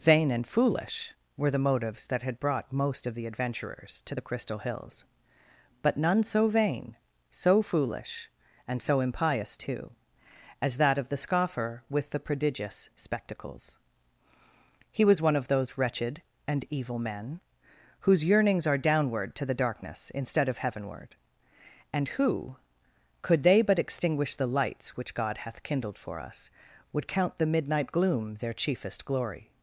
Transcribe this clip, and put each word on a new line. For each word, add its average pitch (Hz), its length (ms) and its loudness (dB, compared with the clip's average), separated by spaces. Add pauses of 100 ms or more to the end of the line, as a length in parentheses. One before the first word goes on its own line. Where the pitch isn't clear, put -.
Vain 156 300 6
and 120 160 -2
foolish - 640 0 (240)
were 143 140 2
the 135 80 0
motives 123 480 0
that 127 160 -2
had 123 160 -4
brought 135 340 -2
most 139 320 -2
of 120 80 -2
the 113 140 -6
adventurers - 800 -6
to 135 80 -4
the 127 80 -4
Crystal - 380 -4
Hills, - 440 -6 (800)
but - 140 4
none 175 260 4
so 214 240 4
vain, 208 480 0 (340)
so 196 320 4
foolish, - 680 -2 (360)
and 123 160 -4
so 139 200 2
impious 127 560 0
too, - 320 -6 (760)
as 127 140 0
that 139 220 4
of 131 100 -6
the 143 80 -2
scoffer 127 720 -2
with 143 220 -2
the 147 100 -4
prodigious 131 720 -2
spectacles. - 800 -10 (1120)
He - 140 2
was 202 180 6
one 156 140 4
of 135 140 -2
those 135 280 0
wretched 123 440 -2 (260)
and 143 240 0
evil 123 280 -4
men 113 420 -6 (600)
whose 185 220 6
yearnings 196 440 4
are 143 100 4
downward 135 580 2
to 143 100 -2
the 127 100 0
darkness 113 600 -4
instead 139 320 0
of 127 120 -2
heavenward, 104 580 -8 (760)
and 143 160 0
who, 131 460 0 (680)
could 156 220 4
they 190 180 8
but 196 180 4
extinguish 151 580 0
the 131 100 0
lights 123 480 -2
which - 200 -6
God 110 240 -2
hath - 260 -12
kindled 110 320 -2
for 82 240 -10
us, - 300 -10 (420)
would - 160 -4
count - 280 -2
the 165 80 2
midnight 151 460 0
gloom 127 480 0
their 117 140 -4
chiefest - 520 -4
glory. 120 440 -4 (140)